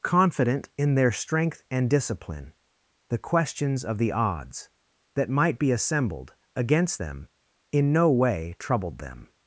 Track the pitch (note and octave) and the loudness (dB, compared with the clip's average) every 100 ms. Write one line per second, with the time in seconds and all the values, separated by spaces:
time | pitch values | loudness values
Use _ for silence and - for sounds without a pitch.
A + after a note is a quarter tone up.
0 | - F3 F#3 - A#2+ C#3 - - D3 C3+ | 2 4 4 4 2 0 -4 -2 2 4
1 | B2+ - - D#3+ E3 - _ C3 B2 C#3+ | 4 2 -2 0 0 -4 _ -2 2 2
2 | - G2+ - D2+ C#2 _ _ _ _ _ | 2 -6 -6 -10 -10 _ _ _ _ _
3 | _ A#2 - E3+ D#3 - C#3+ C3 G#2 G#2+ | _ -6 0 0 0 -2 -2 -2 -4 -2
4 | A2+ E2+ A2 D#2+ B1+ - - _ _ _ | 0 0 -2 -2 -10 -16 -18 _ _ _
5 | _ - A#2 C#3 E3 B2 C#3+ A#2+ - D3+ | _ -4 0 2 0 2 0 0 0 0
6 | A#2+ D2 C2 _ _ - A#2+ D#3 F3 - | -2 -4 -12 _ _ -6 0 2 0 -4
7 | D#2+ C#2 C#2 _ _ _ _ D3 C#3+ D#3 | -8 -8 -14 _ _ _ _ 0 2 4
8 | E3+ B2 B2+ F2+ E2+ E2+ - B2 F2+ C2+ | 4 4 2 0 -6 -10 -2 -2 -2 -8
9 | C#2 A#1+ - _ | -14 -16 -20 _